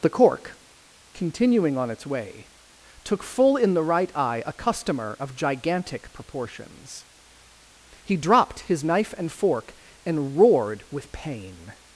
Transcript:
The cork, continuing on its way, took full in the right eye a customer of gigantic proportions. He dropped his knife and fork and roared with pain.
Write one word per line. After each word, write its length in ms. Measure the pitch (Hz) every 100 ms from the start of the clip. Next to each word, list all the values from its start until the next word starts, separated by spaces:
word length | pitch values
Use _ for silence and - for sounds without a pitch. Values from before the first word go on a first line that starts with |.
The 80 | 160
cork, 480 | - 233 - - - - - - - -
continuing 640 | - 175 - 247 233 165 131
on 140 | 123
its 160 | 110 143
way, 400 | 135 101 107 - - - - - -
took 180 | - 202
full 340 | - - 269
in 200 | 269 214
the 80 | 175
right 280 | 156 170 185
eye 280 | 147 127 117
a 80 | -
customer 640 | - - 208 - 139 110 107
of 160 | 135
gigantic 760 | 131 151 135 160 180 175 - -
proportions. 920 | - - 139 120 - - - 131 - - - - - - - - - - -
He 140 | - 185
dropped 440 | 151 240 - -
his 220 | - 165
knife 300 | 156 180 214 -
and 140 | 165
fork 440 | - 196 120 - - - -
and 320 | - 160 139 139
roared 460 | 233 151 107 107 -
with 220 | 143 -
pain. 640 | - 160 120 95 90 87 - -